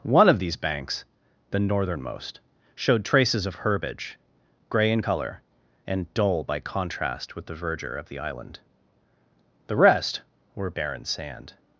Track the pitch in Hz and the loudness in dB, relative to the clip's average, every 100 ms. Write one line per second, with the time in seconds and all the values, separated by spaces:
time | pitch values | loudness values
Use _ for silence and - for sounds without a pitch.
0 | - 143 208 110 90 - 80 73 69 - | 4 6 8 6 0 -2 -4 -4 -6 -10
1 | - _ _ _ _ 101 101 101 92 80 | -12 _ _ _ _ -2 0 0 0 -4
2 | 62 52 - - _ _ _ - - 117 | -6 -10 -12 -16 _ _ _ -2 2 2
3 | 101 139 123 110 95 - 107 101 69 - | 6 4 4 2 -2 -2 -2 0 -2 -8
4 | - - _ _ _ _ _ 113 110 113 | -12 -16 _ _ _ _ _ 2 4 2
5 | 107 85 60 95 _ _ _ _ - 95 | 2 0 -2 -8 _ _ _ _ -4 -4
6 | 85 - 101 85 73 73 - 98 90 - | -2 2 2 2 -2 -6 -4 -4 -4 -4
7 | 71 64 - - 85 80 82 80 65 67 | -4 -4 -10 -12 -10 -6 -6 -6 -6 -10
8 | 73 69 76 64 52 76 _ _ _ _ | -10 -8 -8 -8 -12 -18 _ _ _ _
9 | _ _ _ _ _ _ - 110 190 104 | _ _ _ _ _ _ -4 6 6 6
10 | - - _ _ _ - 98 85 73 65 | -2 -8 _ _ _ -6 -6 -4 -6 -6
11 | 58 - 73 60 60 - _ | -8 -8 -8 -12 -16 -20 _